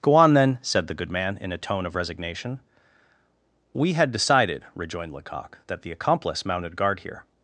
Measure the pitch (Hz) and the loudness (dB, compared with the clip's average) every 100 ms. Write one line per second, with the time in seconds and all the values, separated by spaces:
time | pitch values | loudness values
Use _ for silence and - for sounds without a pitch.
0 | 147 156 160 147 135 127 - 98 80 82 | 6 8 8 8 4 2 -2 -2 -2 -6
1 | 87 90 95 101 95 87 - 98 90 90 | -4 -4 -4 -6 -8 -8 -4 -4 -4 -4
2 | 85 80 85 82 123 135 _ _ _ _ | -6 -8 -10 -8 -10 -10 _ _ _ _
3 | _ _ _ _ _ _ _ 127 165 165 | _ _ _ _ _ _ _ -2 0 2
4 | 147 110 - 135 104 73 - - 82 85 | 0 0 4 4 4 -2 -10 -10 -8 -8
5 | 85 71 - 76 - - - 90 85 82 | -10 -12 -12 -12 -12 -20 -10 -10 -8 -4
6 | - 165 85 78 98 90 85 82 101 98 | 0 0 0 -4 -4 -4 -6 -2 0 0
7 | - - _ _ | -8 -16 _ _